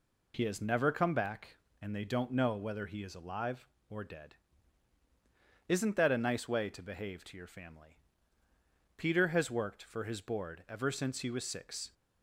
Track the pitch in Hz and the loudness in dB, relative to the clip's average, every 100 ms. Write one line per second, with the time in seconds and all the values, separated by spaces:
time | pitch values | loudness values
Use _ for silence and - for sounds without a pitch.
0 | _ _ _ - 113 98 107 120 143 147 | _ _ _ -2 -2 0 2 4 4 4
1 | 175 139 101 107 - - _ _ 104 104 | 2 2 0 -4 -14 -20 _ _ -6 -4
2 | 104 123 123 127 127 104 107 107 98 104 | 0 0 2 4 4 2 -2 -4 -4 -6
3 | 95 90 85 98 120 131 - _ _ 107 | -8 -10 -8 -4 -4 -4 -12 _ _ -10
4 | 98 80 73 - _ _ _ _ _ _ | -8 -12 -14 -20 _ _ _ _ _ _
5 | _ _ _ _ _ _ - 180 220 196 | _ _ _ _ _ _ 0 2 2 4
6 | 156 123 120 120 - 120 104 - 92 101 | 6 6 4 0 2 0 0 -4 -10 -6
7 | 104 90 - 95 87 - 85 78 78 _ | -6 -8 -14 -14 -14 -14 -16 -16 -20 _
8 | _ _ _ _ _ _ _ _ _ - | _ _ _ _ _ _ _ _ _ -4
9 | 165 165 180 170 - 117 101 - - 113 | 2 4 6 4 4 0 -2 -6 -8 -6
10 | 104 110 - 110 87 82 - 92 135 139 | -4 -4 -2 -4 -2 -10 -12 -2 -2 0
11 | 131 - 127 123 - - - - - _ | -2 -2 -4 -4 -4 -8 -8 -10 -10 _
12 | _ _ | _ _